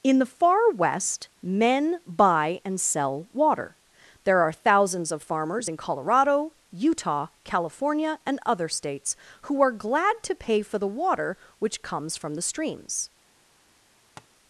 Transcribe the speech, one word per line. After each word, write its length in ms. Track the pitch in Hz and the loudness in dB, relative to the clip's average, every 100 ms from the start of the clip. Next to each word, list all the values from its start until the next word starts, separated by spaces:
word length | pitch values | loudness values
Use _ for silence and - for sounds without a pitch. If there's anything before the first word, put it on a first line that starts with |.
In 140 | 269 269 | 4 4
the 80 | |
far 460 | 247 - 349 392 466 | 2 2 4 6 4
West 540 | 233 160 143 - - - _ | 4 0 0 -4 -6 -12 _
men 560 | 180 190 233 262 311 349 - | -4 2 2 2 0 -2 -6
buy 520 | 165 196 165 151 180 | 4 4 6 0 -2
and 160 | 196 190 | -6 -4
sell 460 | - 156 139 139 185 | -2 0 -2 -4 -8
water. 440 | 254 302 220 - _ _ _ - _ | 0 2 2 -6 _ _ _ -20 _
There 160 | 196 185 | 2 4
are 120 | 160 | 4
thousands 600 | 156 226 202 196 180 160 | 2 4 4 4 0 -4
of 100 | 156 | -6
farmers 480 | - 160 156 214 208 | -4 -4 -2 -4 -6
in 80 | |
Colorado, 800 | 160 - 139 151 247 277 285 311 _ _ | -8 -6 -4 2 2 4 2 -2 _ _
Utah, 560 | 175 277 320 180 143 151 _ | -2 0 0 -2 -4 -4 _
California, 760 | - 190 170 - 285 302 311 311 | -4 -2 -2 -4 -2 0 -2 -4
and 140 | - 277 | -6 -4
other 240 | - 202 160 | -2 -2 -2
states 480 | - 151 139 - - - - | -6 -6 -6 -8 -10 -14 -20
who 180 | - 277 | -6 2
are 120 | 269 | 2
glad 420 | 220 208 285 392 453 | 0 -2 0 0 -2
to 120 | - | -6
pay 260 | 370 - 214 | -8 0 -2
for 180 | 208 208 | 0 -4
the 80 | 196 | -4
water 500 | 220 359 277 151 185 - _ | -2 -2 -2 -4 -8 -14 _
which 220 | 214 - | -6 -4
comes 340 | - 165 151 | -8 -8 -6
from 200 | - 156 | -8 -8
the 60 | 151 | -6
streams. 680 | - - 311 156 - - - _ _ _ _ _ _ _ _ _ _ - _ _ | -6 -4 -6 -8 -8 -8 -8 _ _ _ _ _ _ _ _ _ _ -20 _ _